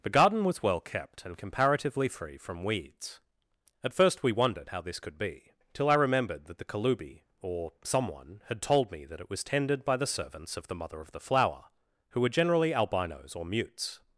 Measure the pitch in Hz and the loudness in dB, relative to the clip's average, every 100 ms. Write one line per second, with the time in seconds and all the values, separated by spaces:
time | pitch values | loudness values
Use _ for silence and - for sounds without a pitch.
0 | 104 135 185 220 190 - 104 85 - 95 | 2 6 6 6 0 0 0 0 -4 -8
1 | 73 - 92 87 101 - 139 143 147 135 | -8 -14 -12 -10 -8 2 2 2 0 -2
2 | 135 - 78 69 - 87 95 107 69 _ | -2 -4 -12 -10 -10 -6 -2 -2 -4 _
3 | - - _ _ _ _ _ _ 127 - | -14 -14 _ _ _ _ _ _ -6 4
4 | 185 - 131 113 127 90 71 92 85 - | 4 4 0 4 2 0 -8 -8 -6 -8
5 | - 76 104 73 _ _ _ - 143 147 | -10 -6 -6 -6 _ _ _ -2 4 4
6 | 139 131 120 76 73 - - 104 117 123 | 6 2 0 -6 -10 -14 -8 0 0 0
7 | 73 80 _ _ 92 87 82 _ - 131 | -4 -16 _ _ -6 -6 -6 _ -2 0
8 | 113 71 67 101 - 110 - 143 113 80 | 0 -8 -16 -20 -10 -8 2 2 2 -6
9 | 71 80 90 98 - 143 139 143 131 131 | -12 -12 -8 -8 -2 -2 0 -2 0 0
10 | 139 - 82 78 82 - - 90 80 78 | -2 -4 -8 -10 -10 -12 -8 -8 -8 -10
11 | 78 - - 131 107 67 - _ _ _ | -12 -14 0 4 4 0 -16 _ _ _
12 | _ 123 120 139 170 170 160 135 107 92 | _ 0 2 4 4 4 2 2 2 0
13 | 87 71 67 87 85 110 - - - - | -2 -6 -12 -10 -2 -2 -2 -6 -10 -10
14 | _ | _